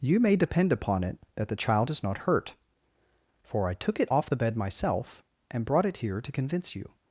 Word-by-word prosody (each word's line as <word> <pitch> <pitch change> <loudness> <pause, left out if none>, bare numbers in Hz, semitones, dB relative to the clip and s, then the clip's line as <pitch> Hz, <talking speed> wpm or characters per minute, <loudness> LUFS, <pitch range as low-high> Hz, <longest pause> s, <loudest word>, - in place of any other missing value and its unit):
You 165 - +4
may 215 -4 +6
depend 175 0 +3
upon 95 -2 +1
it 90 - -5 0.2
that 110 - -3
the 110 - -3
child 110 +4 +2
is 150 - 0
not 100 -1 -3
hurt; - - 0 0.9
for 100 -4 -2
I 90 - -3
took 215 - -3
it - - +2
off 150 - +2
the 145 - +1
bed 115 -2 0
myself, 95 -4 -1 0.3
and 115 -2 -3
brought 155 - +3
it 190 - -3
here 105 -4 -4
to 145 - -9
convince 145 +7 -2
you. - - -11
125 Hz, 220 wpm, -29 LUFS, 105-170 Hz, 0.9 s, may